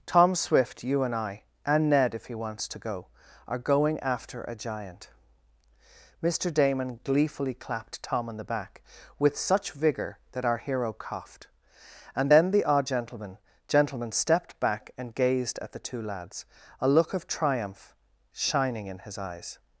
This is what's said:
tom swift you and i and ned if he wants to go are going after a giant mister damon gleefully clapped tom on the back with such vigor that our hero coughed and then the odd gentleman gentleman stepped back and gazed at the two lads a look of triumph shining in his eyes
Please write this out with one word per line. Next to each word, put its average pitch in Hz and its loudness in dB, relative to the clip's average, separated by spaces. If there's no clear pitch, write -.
tom 180 4
swift - 2
you 135 0
and 123 -2
i 107 -4
and 151 4
ned 135 4
if 110 -8
he 120 -8
wants 110 -6
to - -12
go 98 -8
are 123 -4
going 147 2
after 123 -4
a - -6
giant 107 -10
mister 170 -2
damon 135 2
gleefully 143 0
clapped - -8
tom 120 -2
on 113 -8
the 107 -8
back 104 -6
with 147 4
such - 0
vigor 135 0
that 127 -4
our 120 2
hero 123 -2
coughed - -12
and 135 4
then 170 8
the 202 4
odd 143 2
gentleman 113 -6
gentleman 135 2
stepped - 0
back 110 -2
and 123 -10
gazed 127 0
at - -10
the - -10
two 117 -8
lads 95 -10
a 131 2
look 160 4
of 180 -6
triumph 120 -4
shining 123 -2
in 92 -10
his - -12
eyes 90 -10